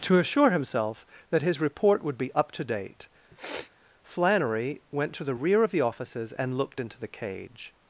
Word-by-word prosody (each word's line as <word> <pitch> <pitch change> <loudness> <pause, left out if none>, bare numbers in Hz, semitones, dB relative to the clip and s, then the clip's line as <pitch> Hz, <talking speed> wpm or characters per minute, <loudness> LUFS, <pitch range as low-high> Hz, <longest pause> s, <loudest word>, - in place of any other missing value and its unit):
To 185 - +6
assure 285 +11 +6
himself 115 - -1 0.2
that 160 -2 +3
his 170 0 0
report 200 +8 +3
would 145 -5 -4
be 130 +2 -4
up 150 0 +1
to - - -5
date, 110 -8 -7 1.0
Flannery 150 - +1
went 145 +1 -2
to 165 - -7
the 135 -2 -2
rear 180 - +4
of 225 - +4
the - - +1
offices 115 -1 -3
and 130 0 -3
looked 135 -1 -3
into 115 -5 -7
the - - -8
cage. - - -11
145 Hz, 180 wpm, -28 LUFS, 125-175 Hz, 1.0 s, To